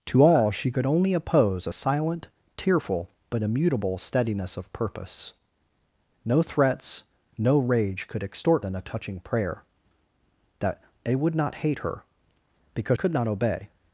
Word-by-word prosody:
To 130 +2 +7
all 150 -10 +7
she 125 +6 -2
could 130 +1 -1
only 175 +7 +3
oppose 100 - +2
a 85 - -2
silent, 155 - +1 0.3
tearful, 155 - 0 0.2
but 115 -2 -2
immutable 105 - 0
steadiness 105 -4 -1
of - - -10
purpose: - - -5 0.9
no 145 +8 +4
threats, 140 -5 +1 0.3
no 130 +6 +4
rage 115 -8 0
could 110 -3 -6
extort 145 +5 +1
than 95 -2 -6
a 95 - -5
touching 100 -1 -8
prayer 100 -4 -3 1.0
that - - -2 0.2
they 120 - +1
would 160 +5 +1
not 150 -2 -1
hate 150 -3 -1
her, - - -6 0.7
because - - 0
could 185 -3 0
not 120 -6 +1
obey. 105 -1 -1
120 Hz, 145 wpm, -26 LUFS, 100-150 Hz, 1.0 s, To